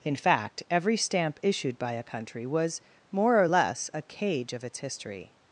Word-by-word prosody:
In 150 -2 -1
fact, 175 +5 +2
every 180 +6 +3
stamp 165 -7 +1
issued 150 -11 0
by 120 -1 -4
a 115 0 -5
country 115 0 -9
was, 160 +4 -1 0.3
more 210 +2 +5
or 180 - +6
less, 175 +1 +3
a 155 - -6
cage 145 - -3
of 125 - -9
its 120 - -8
history. 105 -8 -9
155 Hz, 185 wpm, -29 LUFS, 125-185 Hz, 0.3 s, or